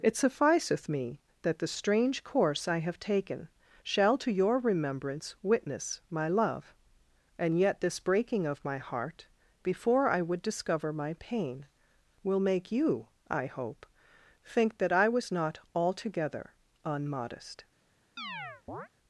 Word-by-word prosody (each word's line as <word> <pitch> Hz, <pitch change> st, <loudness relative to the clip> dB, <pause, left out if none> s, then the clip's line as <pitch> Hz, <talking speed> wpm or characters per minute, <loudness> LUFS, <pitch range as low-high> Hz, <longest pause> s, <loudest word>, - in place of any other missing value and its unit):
It 225 Hz, 0 st, +5 dB
sufficeth 290 Hz, -, +4 dB
me 140 Hz, -2 st, -4 dB, 0.2 s
that 165 Hz, -2 st, 0 dB
the 165 Hz, -, -1 dB
strange 225 Hz, -, +2 dB
course 155 Hz, -, +2 dB
I 170 Hz, -1 st, +2 dB
have 175 Hz, +1 st, -4 dB
taken 195 Hz, -5 st, -2 dB, 0.3 s
shall 205 Hz, +5 st, +5 dB
to 245 Hz, -, -1 dB
your 205 Hz, +5 st, +4 dB
remembrance 145 Hz, -, -2 dB
witness 190 Hz, -, 0 dB
my 160 Hz, -2 st, -2 dB
love; 210 Hz, +3 st, +1 dB, 0.6 s
and 170 Hz, 0 st, +1 dB
yet 195 Hz, +1 st, +3 dB
this 175 Hz, -2 st, 0 dB
breaking 200 Hz, -1 st, +1 dB
of 145 Hz, 0 st, -4 dB
my 140 Hz, -1 st, -3 dB
heart, 135 Hz, +5 st, -7 dB, 0.3 s
before 235 Hz, +9 st, +3 dB
I 180 Hz, -, +3 dB
would 175 Hz, +1 st, -2 dB
discover 165 Hz, -7 st, -2 dB
my 150 Hz, +1 st, -4 dB
pain, 150 Hz, -, -5 dB, 0.6 s
will 195 Hz, -1 st, +2 dB
make 190 Hz, -1 st, +1 dB
you, 315 Hz, -, +1 dB, 0.2 s
I -, -, -1 dB
hope, -, -, -9 dB, 0.6 s
think 225 Hz, -2 st, +2 dB
that 180 Hz, -2 st, +1 dB
I 195 Hz, +4 st, +7 dB
was 240 Hz, -4 st, 0 dB
not 160 Hz, -3 st, -1 dB, 0.2 s
altogether 175 Hz, -2 st, -2 dB, 0.3 s
unmodest. 145 Hz, -5 st, -6 dB
180 Hz, 130 wpm, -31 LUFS, 155-220 Hz, 0.6 s, I